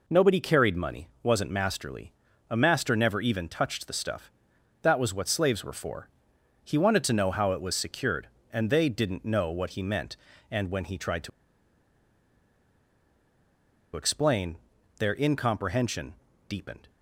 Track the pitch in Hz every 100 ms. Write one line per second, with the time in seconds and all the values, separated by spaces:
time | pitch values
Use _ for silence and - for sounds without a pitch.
0 | _ 165 196 185 - 156 117 85 76 60
1 | 85 _ 120 110 98 98 95 - 71 60
2 | - _ _ _ _ 117 156 156 - 110
3 | 113 101 120 95 85 - 131 - - -
4 | - 55 - _ _ _ _ _ 160 139
5 | 120 98 90 - 151 104 - - 76 -
6 | - _ _ _ _ _ - 147 196 208
7 | - 110 95 92 101 92 92 - 87 -
8 | 127 76 - _ _ 117 110 147 156 107
9 | 104 92 107 107 85 85 90 - 95 101
10 | 60 - - - _ 107 95 95 90 92
11 | - 87 - _ _ _ _ _ _ _
12 | _ _ _ _ _ _ _ _ _ _
13 | _ _ _ _ _ _ _ _ _ 80
14 | - - 147 113 87 82 _ _ _ _
15 | 104 104 147 143 123 107 - 113 120 -
16 | 76 - _ _ _ 101 - - - _